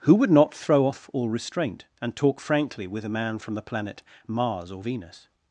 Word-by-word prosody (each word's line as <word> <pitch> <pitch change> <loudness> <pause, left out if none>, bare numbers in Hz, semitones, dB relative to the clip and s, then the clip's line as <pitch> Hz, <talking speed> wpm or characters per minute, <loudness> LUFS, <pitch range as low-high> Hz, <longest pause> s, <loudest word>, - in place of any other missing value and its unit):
Who 160 +3 +9
would 245 -1 +4
not 150 -1 +8
throw 140 -4 +4
off 135 - -3
all 125 -4 -1
restraint 115 +2 -4 0.2
and 120 -1 -5
talk 140 -1 +2
frankly 150 -10 -1
with 105 +3 -7
a 110 0 -5
man 110 -1 -3
from 110 - -7
the 105 - -5
planet 105 -4 -7 0.3
Mars 110 -6 -2
or 95 0 -11
Venus? 100 -5 -8
115 Hz, 205 wpm, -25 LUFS, 105-140 Hz, 0.3 s, Who